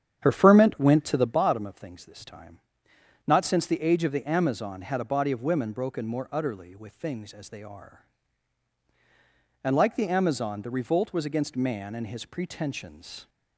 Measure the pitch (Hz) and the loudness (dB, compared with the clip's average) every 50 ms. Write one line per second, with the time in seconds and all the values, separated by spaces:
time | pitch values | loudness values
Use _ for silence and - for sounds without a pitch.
0 | _ _ _ _ - 147 - - - 196 202 208 214 214 - - 139 143 147 156 | _ _ _ _ 0 0 4 8 10 10 10 10 8 6 2 2 6 6 6 6
1 | - - - 131 123 117 - 156 185 180 135 113 104 101 - _ - 92 90 87 | 4 0 0 0 0 0 0 0 0 0 0 -2 -6 -12 -14 _ -18 -18 -18 -20
2 | - - - - - - - 78 82 85 82 _ _ _ _ _ _ _ _ _ | -20 -20 -20 -20 -18 -18 -18 -18 -20 -20 -20 _ _ _ _ _ _ _ _ _
3 | _ _ _ _ _ - 151 180 185 - 190 170 160 - 170 - 151 160 175 175 | _ _ _ _ _ 2 4 4 4 2 0 0 0 0 -4 -2 2 2 2 2
4 | 165 147 135 139 - 143 160 180 175 147 113 104 113 101 95 95 92 90 139 123 | 2 -2 -2 -4 -4 -2 0 0 0 0 -2 -4 -8 -10 -10 -12 -8 -6 -6 -6
5 | 117 107 139 139 143 143 135 110 120 151 175 156 117 107 107 127 127 131 - 135 | -4 -2 -2 -2 0 -2 -4 -4 -2 -2 -2 -2 -2 -4 -6 -6 -8 -6 -6 -6
6 | 113 110 117 127 131 - - 151 156 139 107 92 85 87 92 101 107 101 _ _ | -6 -6 -6 -8 -8 -6 -6 -6 -6 -6 -8 -8 -16 -18 -18 -18 -20 -20 _ _
7 | - 160 135 110 104 101 - 104 101 - - 104 107 104 101 98 98 - - - | -8 -8 -8 -8 -12 -16 -18 -20 -18 -16 -16 -16 -14 -16 -16 -18 -18 -20 -20 -20
8 | _ _ _ _ _ _ _ _ _ _ _ _ _ _ _ _ _ _ _ _ | _ _ _ _ _ _ _ _ _ _ _ _ _ _ _ _ _ _ _ _
9 | _ _ _ _ _ _ _ _ _ _ _ _ - 131 135 147 185 233 - - | _ _ _ _ _ _ _ _ _ _ _ _ -4 -2 2 2 2 2 2 -4
10 | 220 170 180 190 190 175 139 120 120 107 104 101 101 120 120 131 117 - 165 175 | -2 0 0 2 2 0 0 -2 -4 -6 -6 -8 -8 -6 -6 -6 -2 0 0 0
11 | 214 - - 170 147 151 151 156 147 - - 127 131 131 117 101 98 101 110 117 | 0 -2 -4 -6 -6 -2 -2 -2 -4 -2 -4 -4 -2 -2 -4 -6 -8 -10 -10 -10
12 | 113 101 120 113 - _ - - 180 - - - 160 139 127 - - 87 76 80 | -10 -10 -10 -12 -12 _ -10 -10 -8 -8 -6 -6 -6 -6 -6 -8 -12 -14 -18 -20
13 | 85 - - - - _ _ _ _ _ _ | -18 -18 -18 -18 -20 _ _ _ _ _ _